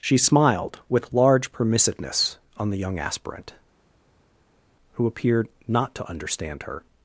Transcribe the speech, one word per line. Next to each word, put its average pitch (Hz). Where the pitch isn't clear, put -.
She -
smiled 143
with 120
large 131
permissiveness -
on 104
the 98
young 95
aspirant, -
who 120
appeared 117
not 117
to -
understand 76
her. 73